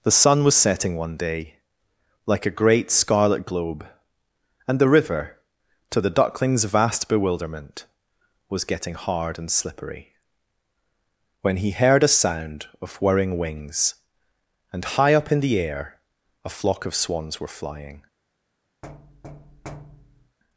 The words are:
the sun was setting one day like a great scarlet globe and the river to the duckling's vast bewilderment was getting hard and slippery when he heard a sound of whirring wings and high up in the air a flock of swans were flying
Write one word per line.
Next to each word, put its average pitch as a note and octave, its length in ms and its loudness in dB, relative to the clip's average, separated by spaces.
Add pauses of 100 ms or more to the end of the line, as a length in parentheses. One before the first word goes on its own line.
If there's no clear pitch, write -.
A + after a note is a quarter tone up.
the - 80 2
sun C#3+ 320 6
was C#3+ 120 4
setting F#2 420 2
one E2 180 -6
day D#2+ 420 -6 (680)
like G#2 220 0
a F#2 100 -4
great A2 320 4
scarlet G#2 560 2
globe E2+ 400 -6 (800)
and C3 120 0
the C3+ 100 6
river C#3+ 480 2 (540)
to A#2 100 2
the F#2+ 80 0
duckling's C3 540 2
vast G#2+ 440 0
bewilderment E2+ 760 -4 (640)
was F#2+ 140 -4
getting F#2 320 -6
hard E2 420 -4
and E2 140 -8
slippery - 640 -6 (1300)
when F#2+ 140 0
he G2+ 120 -2
heard C3 340 4
a D3 40 4
sound D#2+ 580 0 (160)
of - 140 -14
whirring F#2+ 420 0
wings D2+ 560 -4 (800)
and F#2 120 -8
high C#3+ 280 2
up D3+ 180 2
in D3 80 2
the C3 200 0
air D2 400 -8 (440)
a - 60 -12
flock - 380 -2
of E2+ 80 -6
swans D#2+ 440 -6
were D2 140 -12
flying D2 480 -14 (2500)